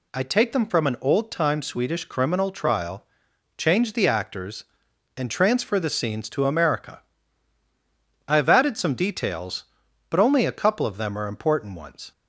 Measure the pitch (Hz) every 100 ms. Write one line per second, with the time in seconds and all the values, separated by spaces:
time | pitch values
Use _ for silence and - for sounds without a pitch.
0 | _ 131 131 202 247 262 220 170 151 120
1 | 131 180 220 - 151 151 - 123 127 165
2 | - - 135 185 196 190 147 104 85 95
3 | _ _ _ _ _ - - 208 233 233
4 | 175 110 98 98 92 - - _ _ _
5 | _ - 123 - 190 247 - 196 160 -
6 | 117 107 - - 135 156 165 117 - -
7 | _ _ _ _ _ _ _ _ _ _
8 | _ _ - 151 139 202 285 220 165 127
9 | 196 196 107 82 90 - - _ _ _
10 | _ 165 240 285 156 - - - 123 95
11 | 107 104 104 104 160 156 104 87 73 -
12 | - _